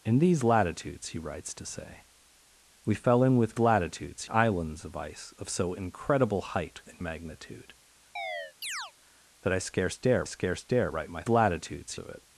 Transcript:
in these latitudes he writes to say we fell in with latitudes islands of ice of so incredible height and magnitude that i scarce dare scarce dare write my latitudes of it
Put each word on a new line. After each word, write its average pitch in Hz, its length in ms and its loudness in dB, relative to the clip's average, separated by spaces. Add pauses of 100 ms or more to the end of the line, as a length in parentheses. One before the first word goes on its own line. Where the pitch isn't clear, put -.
in 110 140 4
these 165 260 6
latitudes 90 680 2
he 82 100 -8
writes 78 340 -10
to - 100 -12
say - 420 -14 (800)
we 107 100 4
fell 123 260 6
in 131 160 6
with 110 220 2
latitudes 98 680 0
islands 92 560 0
of 78 100 -14
ice 76 440 -10
of - 100 -10
so 90 240 -2
incredible 104 680 0
height - 420 -6
and - 160 -20
magnitude 82 760 -10 (1700)
that 92 140 -2
i 95 40 -2
scarce - 380 -2
dare 110 300 2
scarce - 380 -4
dare 113 300 0
write 78 180 -6
my 82 180 -10
latitudes 101 680 0
of - 100 -12
it - 140 -16 (160)